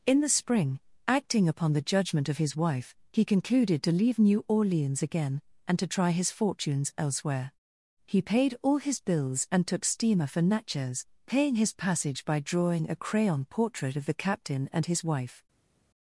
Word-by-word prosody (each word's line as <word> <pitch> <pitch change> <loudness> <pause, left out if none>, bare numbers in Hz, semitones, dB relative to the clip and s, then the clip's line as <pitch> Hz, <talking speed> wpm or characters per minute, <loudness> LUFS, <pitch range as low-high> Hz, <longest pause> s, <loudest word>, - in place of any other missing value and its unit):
In 270 +3 +6
the 300 - 0
spring, 180 - +2 0.3
acting 240 -6 +3
upon 155 0 0
the 150 -1 -1
judgment 175 -7 +1
of 150 -3 -3
his 155 -2 -1
wife, 155 -7 -2 0.2
he 220 -2 +3
concluded 205 - +2
to 170 - +2
leave 230 +7 +3
New 210 +1 +5
Orleans 170 -11 +1
again, 150 -3 -2 0.2
and 180 0 +2
to 190 - -2
try 175 0 +1
his 180 +1 +1
fortunes 150 -9 -2
elsewhere. 140 -2 -3 0.5
He 195 -2 +2
paid 245 +5 +2
all 275 +2 +3
his 280 -3 -2
bills 140 - -1
and 180 -2 +2
took 180 - -3
steamer 200 - +2
for 170 +5 -2
Natchez, 165 - -1 0.2
paying 275 0 +2
his 220 -2 +2
passage 160 -7 -2
by 155 -2 0
drawing 170 +1 0
a 160 - -4
crayon 185 -12 0
portrait 150 -12 -3
of 145 - -5
the 155 - -1
captain 145 -9 -3
and 165 -1 -1
his 175 0 0
wife. 140 -7 -4
175 Hz, 175 wpm, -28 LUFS, 145-215 Hz, 0.5 s, In